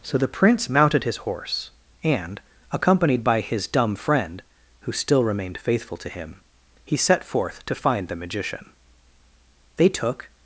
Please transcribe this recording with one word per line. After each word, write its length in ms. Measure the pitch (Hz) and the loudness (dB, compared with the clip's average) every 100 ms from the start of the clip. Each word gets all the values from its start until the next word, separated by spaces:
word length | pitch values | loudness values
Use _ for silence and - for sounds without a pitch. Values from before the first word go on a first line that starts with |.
So 160 | - 131 | -2 -2
the 100 | 131 | -2
prince 420 | - 196 240 - | 4 4 4 2
mounted 340 | 131 147 143 | 4 4 4
his 140 | 117 - | 0 -4
horse, 520 | - 87 - - - _ _ _ | -6 -6 -6 -8 -8 _ _ _
and, 380 | 160 120 82 101 _ _ _ | -2 -2 -4 -12 _ _ _
accompanied 520 | 151 - 185 160 123 | 0 2 4 4 2
by 180 | 117 113 | 2 0
his 260 | - 110 - | 0 -4 0
dumb 280 | 135 117 | 0 0
friend, 460 | 101 - 147 85 90 - _ _ _ | 0 0 0 0 -10 -18 _ _ _
who 100 | - | -8
still 320 | - - 139 | -6 2 4
remained 360 | 113 101 92 90 | 4 0 -4 -6
faithful 380 | - 117 - 85 | -2 -2 -2 -10
to 120 | - | -10
him, 320 | 90 80 - _ _ _ _ | -10 -12 -14 _ _ _ _
he 120 | - 147 | -4 -2
set 260 | - 185 | 2 2
forth 400 | - 123 87 - | 0 -4 -4 -8
to 100 | - | -8
find 320 | - 143 117 90 | -2 -2 -2 -4
the 80 | |
magician. 580 | 85 87 104 - - - _ _ _ _ _ _ _ _ _ _ - | -8 -8 -8 -8 -10 -14 _ _ _ _ _ _ _ _ _ _ 2
They 120 | 180 | 2
took 420 | - 117 139 - _ | 4 -4 -4 -14 _